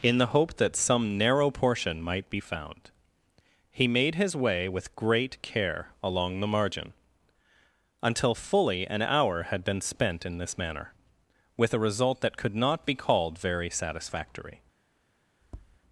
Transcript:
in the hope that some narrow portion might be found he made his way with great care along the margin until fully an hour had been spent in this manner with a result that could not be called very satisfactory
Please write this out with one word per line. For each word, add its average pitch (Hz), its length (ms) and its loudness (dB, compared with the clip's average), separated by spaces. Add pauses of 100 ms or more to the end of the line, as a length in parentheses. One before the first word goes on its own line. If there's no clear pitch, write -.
in 120 140 6
the 123 160 2
hope 156 220 4
that 101 200 2
some 117 400 2
narrow 135 360 4
portion 107 500 0
might 87 300 -4
be 101 80 -4
found 76 500 -10 (800)
he - 180 2
made 127 280 4
his 185 200 0
way 98 320 2
with 92 280 -6
great 113 480 0
care 87 460 -2 (120)
along 92 380 0
the 104 140 0
margin 104 400 -2 (1080)
until 117 320 2
fully 107 540 0
an 107 160 -2
hour 110 400 2
had 92 200 -4
been 98 160 0
spent 92 460 -4
in 87 140 -6
this 87 180 -6
manner 80 380 -8 (600)
with 113 160 2
a 120 80 0
result 110 420 0
that - 180 -2
could 104 180 -4
not 135 300 0
be 143 80 0
called 85 440 0
very 87 320 -2
satisfactory - 920 -8 (1300)